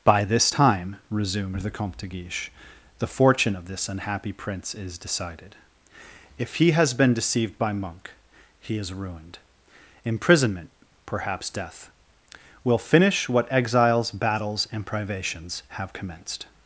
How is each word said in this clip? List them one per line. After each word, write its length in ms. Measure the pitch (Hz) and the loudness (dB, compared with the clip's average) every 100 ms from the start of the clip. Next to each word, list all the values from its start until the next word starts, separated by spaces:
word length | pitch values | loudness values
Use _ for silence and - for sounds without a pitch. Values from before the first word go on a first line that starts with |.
"By 220 | - 104 | 6 4
this 240 | 98 117 - | 2 2 2
time," 520 | - 139 95 92 101 _ | 4 4 4 -4 -12 _
resumed 460 | 107 98 104 95 95 | -4 -2 -2 -4 -4
the 140 | 101 | -6
Comte 260 | - 104 - | -6 -8 -6
de 100 | 95 | -10
Guiche, 460 | 90 87 - - - - - _ _ | -10 -10 -10 -12 -16 -20 -20 _ _
"the 60 | 113 | -8
fortune 500 | - 131 131 120 95 | 6 6 6 0 -2
of 100 | 87 | -8
this 220 | 95 - | -8 -8
unhappy 420 | 98 104 101 107 | -6 -6 -6 -6
prince 420 | - - 95 - | -8 -8 -8 -8
is 240 | 110 92 85 | -10 -10 -10
decided. 600 | - - 90 80 95 - _ _ _ - - - - - | -8 -6 -8 -12 -20 -20 _ _ _ -20 -20 -20 -20 -8
If 200 | 127 - | -6 2
he 140 | 165 | 4
has 240 | 156 156 | 4 2
been 200 | 123 131 | 4 4
deceived 440 | 113 - 120 110 - | 4 0 0 -2 -2
by 140 | 110 | -4
Monk, 400 | 104 92 87 - - _ _ _ _ | -2 -6 -10 -18 -20 _ _ _ _
he 160 | - 110 | -6 -6
is 160 | 92 | -6
ruined. 480 | 95 95 82 82 - _ _ _ - - _ | -8 -10 -10 -16 -20 _ _ _ -20 -20 _
Imprisonment, 640 | 117 113 - 170 127 90 80 _ _ _ - | -4 -2 4 6 6 0 -10 _ _ _ -8
perhaps 420 | 104 101 92 - | -6 -4 -6 -8
death, 420 | 107 87 - - _ _ _ _ - - - | -8 -10 -12 -20 _ _ _ _ -20 -20 -4
will 160 | 123 117 | 2 2
finish 480 | - 160 196 - - | 6 6 6 2 2
what 240 | 120 117 | 0 2
exiles, 600 | 131 120 123 117 117 113 | 0 2 4 4 4 -2
battles, 560 | 101 113 107 104 104 - | -2 -2 -2 -4 -6 -6
and 140 | 110 | -6
privations 760 | 101 107 104 98 92 85 85 - - | -6 -6 -6 -6 -6 -8 -10 -12 -12
have 240 | - 95 | -10 -10
commenced." 540 | - 98 82 - - - _ | -8 -12 -12 -12 -12 -14 _